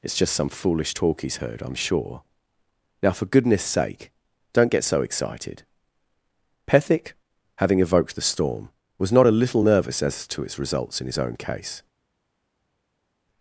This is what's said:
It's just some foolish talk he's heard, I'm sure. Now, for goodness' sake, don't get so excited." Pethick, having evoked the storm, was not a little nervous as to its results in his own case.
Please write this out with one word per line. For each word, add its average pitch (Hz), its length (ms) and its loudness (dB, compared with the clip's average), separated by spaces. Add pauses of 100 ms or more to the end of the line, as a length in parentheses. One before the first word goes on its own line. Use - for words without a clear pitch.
It's - 140 -8
just 90 160 0
some 73 160 -2
foolish 82 440 -2
talk 82 280 0
he's - 160 -8
heard, 57 240 -10
I'm 65 140 -10
sure. 65 480 -4 (800)
Now, 98 80 4
for 95 140 -4
goodness' 117 380 4
sake, - 480 -4 (420)
don't 120 180 4
get 76 120 0
so - 180 0
excited." 55 640 -8 (1040)
Pethick, - 460 2 (420)
having 95 240 2
evoked 87 360 2
the - 60 -8
storm, 58 480 -4 (280)
was 95 140 -2
not 123 160 8
a 113 60 6
little 117 320 2
nervous 98 400 2
as 71 260 -4
to - 140 -8
its - 160 -10
results 67 420 -6
in 65 60 -8
his 64 120 -6
own 62 180 -4
case. - 460 -10 (1600)